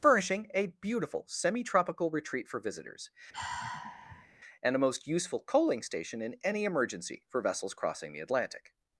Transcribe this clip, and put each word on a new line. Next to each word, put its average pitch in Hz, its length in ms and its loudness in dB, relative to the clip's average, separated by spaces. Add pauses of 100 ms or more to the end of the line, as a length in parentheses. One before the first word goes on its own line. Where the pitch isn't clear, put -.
furnishing 214 540 6
a 196 120 4 (140)
beautiful 202 460 -2
semi 226 360 0
tropical 180 460 2
retreat 151 380 -2
for 123 120 -6
visitors, 92 520 -8 (1500)
and 127 120 2
a 131 60 4
most 131 260 2
useful 160 380 -2
coaling 302 380 2
station - 400 -6
in 117 200 -4
any 208 220 -2
emergency 123 640 -2
for 120 140 -2
vessels 95 320 -2
crossing 78 380 -4
the 76 80 -10
Atlantic. 117 520 -4 (260)